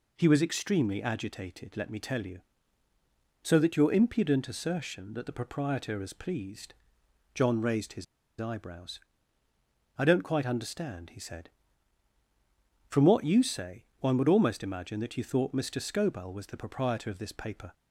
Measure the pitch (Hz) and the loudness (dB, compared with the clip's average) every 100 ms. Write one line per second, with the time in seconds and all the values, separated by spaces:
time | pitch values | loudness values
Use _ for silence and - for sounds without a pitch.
0 | _ _ 170 151 165 - - 196 110 98 | _ _ 6 6 4 -4 0 2 2 0
1 | 117 110 107 - 92 - 98 - - 107 | -4 -4 -6 -8 -12 -12 -10 -8 -6 -8
2 | - 131 92 90 _ _ _ _ _ _ | -6 -6 -6 -12 _ _ _ _ _ _
3 | _ _ _ _ - 165 165 156 151 233 | _ _ _ _ 4 4 4 4 6 6
4 | 233 - 160 139 131 110 160 175 - - | 4 4 2 2 0 -6 -4 -4 -6 -12
5 | 98 113 - - 120 - 143 131 - 104 | -10 -10 -8 -8 -8 -4 -2 -2 -2 -6
6 | 98 - - 170 95 110 - - _ _ | -6 -8 -6 -6 -6 -12 -18 -20 _ _
7 | _ _ _ - 127 117 117 113 - - | _ _ _ 0 2 4 2 0 -4 -12
8 | - _ _ - 113 110 92 87 92 - | -14 _ _ -10 -8 -8 -10 -14 -14 -16
9 | _ _ _ _ _ _ _ _ _ - | _ _ _ _ _ _ _ _ _ 0
10 | 139 180 - 156 127 120 117 - 160 87 | 4 4 2 -2 0 -4 -4 -8 -8 -10
11 | 90 107 - 82 - _ _ _ _ _ | -14 -16 -12 -12 -14 _ _ _ _ _
12 | _ _ _ _ _ _ _ _ _ 143 | _ _ _ _ _ _ _ _ _ 6
13 | 147 220 147 214 254 - 90 92 _ _ | 8 6 6 4 4 -2 -8 -12 _ _
14 | 131 127 139 202 131 - 98 92 90 107 | 0 2 4 6 4 0 -6 -8 -6 -6
15 | 117 - 110 131 131 131 - 135 - 208 | -4 -6 -2 -2 0 -2 -4 -8 -4 -2
16 | 208 101 92 95 - - 107 - 131 113 | -2 -2 -10 -10 -12 -12 -12 -4 -2 -2
17 | - 92 107 - 110 101 92 _ _ | -6 -8 -10 -10 -10 -10 -14 _ _